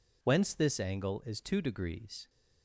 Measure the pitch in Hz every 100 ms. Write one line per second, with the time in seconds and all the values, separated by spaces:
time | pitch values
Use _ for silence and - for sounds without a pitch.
0 | _ _ - 151 202 - 151 - 95 98
1 | 98 98 123 107 - 196 151 98 87 87
2 | 110 - - _ _ _